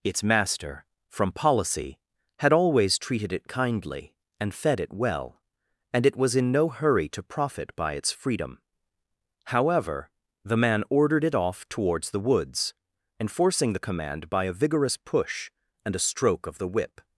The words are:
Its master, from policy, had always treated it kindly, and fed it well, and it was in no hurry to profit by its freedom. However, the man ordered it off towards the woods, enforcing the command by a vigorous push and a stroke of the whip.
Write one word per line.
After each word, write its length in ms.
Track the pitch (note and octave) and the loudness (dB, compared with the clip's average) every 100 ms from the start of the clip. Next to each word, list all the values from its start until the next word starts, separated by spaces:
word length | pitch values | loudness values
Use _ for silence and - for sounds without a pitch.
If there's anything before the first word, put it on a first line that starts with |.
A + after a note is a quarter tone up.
Its 200 | G2+ - | -4 -2
master, 600 | G#2 A2 F#2+ - D2 C#2 _ _ _ | 2 2 2 -4 -8 -12 _ _ _
from 240 | - F#2+ | -2 -2
policy, 680 | - D3+ B2 F2 - C#2 - _ _ _ _ | 2 2 2 0 -4 -6 -12 _ _ _ _
had 120 | D3 | 4
always 460 | D#3 F3+ C3 G2 - | 4 6 4 4 0
treated 340 | - A#2 G2+ | -2 -4 -2
it 160 | F#2 - | -6 -6
kindly, 680 | B2+ B2+ A2 D#2+ C#2 D2 _ _ _ | -2 0 -2 -4 -10 -12 _ _ _
and 140 | G#2 | -6
fed 260 | - D#3 A#2+ | -2 -2 0
it 120 | E2+ | -4
well, 480 | F#2+ A#2+ D2+ B1+ _ _ _ _ _ _ | -2 -2 -2 -6 _ _ _ _ _ _
and 140 | B2 C3+ | 2 2
it 80 | |
was 200 | A#2+ C3 | 4 2
in 160 | B2 B2+ | 2 2
no 180 | C#3 D#3+ | 2 0
hurry 380 | A#2 D3+ A2+ D2+ | 0 2 2 0
to 140 | - | -8
profit 540 | - - C#3+ - - | -10 -4 -4 -4 -10
by 180 | - D#2+ | -4 -4
its 180 | D2 - | -2 -4
freedom. 480 | - C3+ G2+ C#2 C2 _ _ _ _ _ _ _ _ | -4 -2 -2 -4 -10 _ _ _ _ _ _ _ _
However, 640 | - A#2+ D3 F3 E2+ C#2+ - _ _ _ | -2 0 2 0 -2 -6 -10 _ _ _
the 140 | G2 A2+ | -2 2
man 260 | A#2 A2 - | 4 2 2
ordered 340 | C#3 D3 D#3 | 2 4 4
it 120 | D#3+ | 2
off 340 | B2 F2+ F#2+ - | 2 0 -2 -10
towards 400 | - F#2+ E2 - | -2 0 0 -2
the 100 | G2+ | -2
woods, 540 | A2 A2+ C2+ B1 - _ _ _ _ _ | 2 2 0 -4 -6 _ _ _ _ _
enforcing 540 | G#2+ - F3+ - B2+ | -6 0 0 2 0
the 120 | F#2 | -2
command 420 | - F2 D2+ D2+ - | -4 -4 -4 -8 -4
by 180 | G2 | -2
a 80 | F#2+ | -2
vigorous 440 | F2+ D3+ D#3 C3+ - | 0 0 2 0 -2
push 540 | - - - - - _ _ _ | -2 -2 0 -6 -12 _ _ _
and 100 | G#2 | -6
a 100 | F#2 | -2
stroke 440 | - - A#2+ F2 - | -2 2 0 0 -6
of 120 | - | -8
the 100 | F#2 | -4
whip. 320 | G#2 D#2+ - _ | -2 -4 -12 _